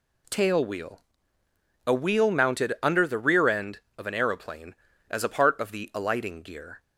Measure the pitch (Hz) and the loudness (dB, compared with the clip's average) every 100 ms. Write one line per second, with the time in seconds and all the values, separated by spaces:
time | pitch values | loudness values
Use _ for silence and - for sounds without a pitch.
0 | _ _ _ - 190 180 113 95 82 - | _ _ _ 0 2 2 0 -4 -10 -16
1 | _ _ _ _ _ _ _ _ - 127 | _ _ _ _ _ _ _ _ -2 0
2 | 165 214 220 165 131 127 120 - 139 175 | 2 2 2 4 2 2 -2 0 2 2
3 | 170 117 127 180 143 107 101 101 _ - | 2 2 4 4 4 2 -4 -12 _ -12
4 | 101 104 120 92 - 80 82 - _ _ | -8 -2 -2 -2 -8 -14 -16 -20 _ _
5 | _ 110 110 - 143 - 110 104 104 107 | _ -4 -4 2 2 2 -8 -8 -8 -4
6 | 101 117 110 82 95 80 78 85 _ | -2 -2 -4 -10 -14 -16 -16 -20 _